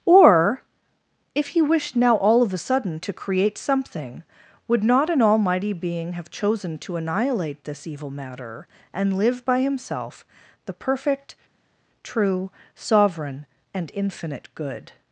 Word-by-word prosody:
Or, 235 - +8 0.7
if 290 0 0
he 330 +3 +2
wished 315 -3 +1
now 240 -1 +5
all 220 +4 +5
of 220 -6 +1
a - - -1
sudden 195 -6 -2
to 200 - -5
create 195 +3 -1
something, 170 - -3 0.4
would 235 -2 +2
not 255 +7 +4
an 320 -7 +3
almighty 210 -2 +3
being 170 -1 -5
have 175 -1 -9
chosen 205 -6 -2
to 175 - -8
annihilate 165 - -2
this 145 -1 -9
evil 150 -3 -8
matter 130 -4 -11 0.3
and 195 0 0
live 245 +4 +1
by 255 0 +2
himself 270 -1 -4 0.4
the - - -7
perfect, 275 +1 -3 0.7
true, 190 -4 -1 0.2
sovereign, 165 - +1 0.3
and 175 -6 -5
infinite 180 -8 -5
Good? 145 -4 -8
200 Hz, 140 wpm, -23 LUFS, 165-245 Hz, 0.7 s, Or